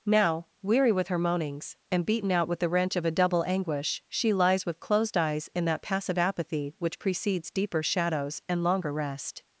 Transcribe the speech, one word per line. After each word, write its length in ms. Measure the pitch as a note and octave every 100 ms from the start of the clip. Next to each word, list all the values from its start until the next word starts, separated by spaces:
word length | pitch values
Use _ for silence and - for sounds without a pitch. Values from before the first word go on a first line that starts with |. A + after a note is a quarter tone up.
Now, 420 | - G#3+ F#3 D#3+ - _
weary 280 | F#3+ A#3+ C4
with 180 | F#3 F3+
her 100 | F3+
moanings, 580 | E3+ F3 D3+ C#3+ - - _
and 140 | F3+
beaten 260 | E3+ A3+ G3
out 160 | F3+ E3+
with 120 | E3+
the 100 | E3+
wrench 260 | F3+ F#3
of 100 | F3+
a 60 | E3
double 320 | D#3+ F3+ F3
anguish, 600 | E3 F#3+ E3 C#3+ D3 - _
she 240 | - A3+
lies 320 | G3 F3+ F#3+
with 140 | F#3 E3
closed 360 | - G#3+ A3
eyes 340 | F3+ D#3+ D3+ -
in 120 | F3+
that 180 | E3+ D#3
passive 340 | - G3 - F3+
apathy 560 | F3+ F#3+ E3 D3+ C#3+ -
which 180 | E3+ -
precedes 540 | G3+ F#3 G#3 F#3 -
deeper 320 | - G#3 D#3+
shadows 580 | D#3 F#3+ E3+ D#3 C#3+ - -
and 140 | F3
longer 280 | E3+ F#3+ D#3+
rest. 520 | D3 D3 C#3 - - _ _